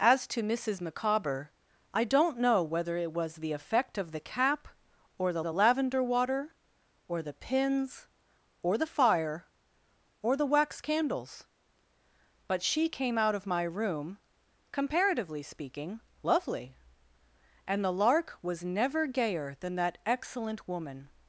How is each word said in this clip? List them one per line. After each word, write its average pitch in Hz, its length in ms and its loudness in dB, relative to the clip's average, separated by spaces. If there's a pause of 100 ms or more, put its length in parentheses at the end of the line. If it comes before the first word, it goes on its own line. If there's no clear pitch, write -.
As 254 260 6
to - 120 -2
Missus 208 400 -2
Micawber, 165 680 -2 (420)
I 226 120 2
don't 269 340 2
know 240 240 4
whether 165 340 -2
it 170 140 -2
was 165 240 -2
the 156 160 -4
effect 220 480 -2
of 170 120 -6
the 156 80 -6
cap, 269 480 -2 (520)
or 185 120 2
the 165 120 -2
the 160 120 -2
lavender 247 500 4
water, 254 540 0 (520)
or 170 140 -2
the 147 160 -8
pins, 269 680 0 (560)
or 180 120 2
the 302 120 0
fire, 170 580 2 (760)
or 247 120 4
the 277 120 0
wax 294 340 2
candles, 277 640 -2 (1000)
but 185 160 -2
she 320 260 0
came 247 300 -2
out 214 160 2
of 190 100 -6
my 175 160 0
room, 175 560 -4 (540)
comparatively 269 720 0
speaking, 156 560 -10 (240)
lovely. 151 500 0 (920)
And 202 180 0
the 180 80 2
lark 240 480 2
was 175 240 -4
never 269 400 0
gayer 196 540 -2
than 180 160 -4
that 175 320 -2
excellent 226 600 -4
woman. 143 420 -8 (180)